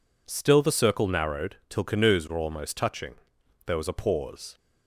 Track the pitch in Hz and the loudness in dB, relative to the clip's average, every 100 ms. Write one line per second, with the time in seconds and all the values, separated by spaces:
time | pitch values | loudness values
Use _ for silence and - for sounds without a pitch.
0 | _ _ - - - 143 151 - 113 - | _ _ -12 -2 4 6 6 2 2 2
1 | 101 90 78 73 92 - _ - 95 107 | 0 0 -2 -4 -6 -8 _ -6 -2 2
2 | 110 92 78 82 80 78 73 - 113 - | 4 4 0 -4 -4 -6 -10 -4 -4 -4
3 | 71 62 _ _ _ _ - 82 78 - | -14 -14 _ _ _ _ -4 -2 -2 -2
4 | 110 82 65 - - - _ _ | -2 -2 -4 -12 -18 -20 _ _